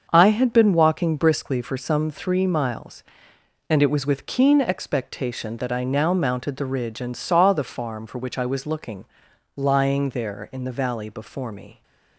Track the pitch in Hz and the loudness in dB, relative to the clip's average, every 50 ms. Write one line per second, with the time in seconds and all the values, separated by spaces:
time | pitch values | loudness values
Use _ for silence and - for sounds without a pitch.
0 | _ _ - 170 180 214 214 220 262 240 - 233 220 214 175 165 160 156 156 - | _ _ 6 6 8 8 6 4 0 4 4 4 4 6 4 4 4 4 4 2
1 | 175 165 160 143 160 160 151 - - - 139 123 120 - 135 127 - - 156 151 | 0 0 0 2 2 2 2 2 -4 -4 -4 -4 -2 -4 -6 -6 -2 0 0 0
2 | 156 156 143 - - 185 180 185 190 185 175 156 139 123 113 - - - - - | 0 -2 -4 -6 -4 -2 0 0 2 2 0 0 0 0 -2 -4 -10 -14 -20 -20
3 | _ _ _ _ _ _ _ _ _ _ _ _ _ _ 160 143 143 131 147 143 | _ _ _ _ _ _ _ _ _ _ _ _ _ _ 2 2 4 2 2 0
4 | 131 143 139 - - - - - 262 277 294 285 262 - - - - - - 135 | 0 0 -2 -2 -4 -6 2 4 4 6 6 4 4 0 -2 -6 -4 -2 -2 -4
5 | - _ - - 139 123 117 - - 110 113 110 131 123 123 123 127 127 135 143 | -2 _ -8 -4 -4 -4 -4 -6 -8 -8 -6 -4 -4 -4 -2 -2 -2 0 0 0
6 | 151 170 185 185 156 123 127 123 - 147 135 - 143 131 135 131 120 113 110 - | 2 2 2 2 0 0 -2 -2 -4 -6 -6 -6 -6 -4 -4 -4 -4 -6 -6 -6
7 | 123 123 123 - - - 175 170 180 196 190 156 127 - - - 120 113 110 110 | -8 -8 -6 -8 -4 0 2 4 4 4 4 2 -2 -6 -6 -8 -6 -6 -6 -8
8 | 110 107 - 123 120 123 - 131 123 123 135 131 - 151 156 151 - - 107 95 | -10 -8 -8 -6 -6 -6 -4 -4 -2 -2 -4 -4 -4 -6 -6 -6 -6 -10 -10 -12
9 | - _ _ _ _ _ _ _ _ _ _ - 139 139 139 139 135 135 139 139 | -14 _ _ _ _ _ _ _ _ _ _ -2 0 2 2 2 2 2 0 0
10 | 143 135 - 123 117 107 101 110 107 - - 131 127 131 120 127 131 127 120 113 | -2 -2 -2 -4 -4 -4 -6 -8 -12 -12 -10 -8 -6 -6 -4 -4 -4 -2 -4 -4
11 | 107 107 104 110 107 - - 143 131 117 107 92 101 104 113 _ _ _ _ _ | -6 -8 -10 -12 -14 -10 -10 -8 -8 -8 -8 -10 -14 -18 -20 _ _ _ _ _
12 | _ _ _ | _ _ _